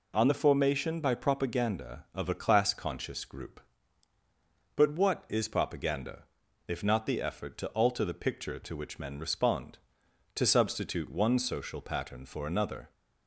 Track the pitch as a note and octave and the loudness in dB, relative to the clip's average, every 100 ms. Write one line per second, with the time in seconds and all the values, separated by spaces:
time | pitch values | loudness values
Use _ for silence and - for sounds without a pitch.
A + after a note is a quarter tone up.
0 | _ G#2+ B2 C#3 D3+ C#3 C#3 C#3 E3 E3 | _ 4 4 6 4 6 4 2 -2 -2
1 | D3 B2 D3 C#3 C3 B2 A#2 E2 B1 B1 | 0 2 0 2 0 2 0 -2 -6 -12
2 | - F#2 F2 F2+ - G#2 G2 - D#2 C2 | -10 -4 -2 -2 4 4 4 -2 -4 -4
3 | - C#2 - C2+ B1+ - _ _ _ _ | -8 -10 -10 -10 -10 -14 _ _ _ _
4 | _ _ _ _ _ _ _ - D3 D3+ | _ _ _ _ _ _ _ 2 2 4
5 | G3 E3 - A2 G#2+ F2+ D#2 D2+ D#2 D2 | 2 2 -2 -2 0 0 -2 -2 -2 -2
6 | B1+ - _ _ _ _ - F2 G#2 A2 | -6 -12 _ _ _ _ -8 -2 2 2
7 | C#3+ B2+ D2+ - C#2+ - - G#2+ A#2+ A#2+ | 2 -2 -2 -6 -10 -6 -6 2 0 2
8 | F#2+ E2+ C3 - - C2+ - D2+ D2 - | -2 0 -4 -4 -8 -8 -8 -8 -8 -8
9 | C#2+ C#2+ D#2+ - B2 D#2+ B1+ - _ _ | -8 -8 -6 0 2 0 -6 -20 _ _
10 | _ _ _ - A#2+ B2 G#2+ - F#2 F2 | _ _ _ -2 2 4 2 -2 -4 -4
11 | C#2 D#2+ A2 B2 - D2 - D2+ - D2 | -4 0 2 2 0 -6 -6 -10 -4 -6
12 | C2 B1+ C2+ D#2 D2 F#2 G#2 - - _ | -6 -12 -10 -6 -2 0 -2 -4 -12 _
13 | _ _ | _ _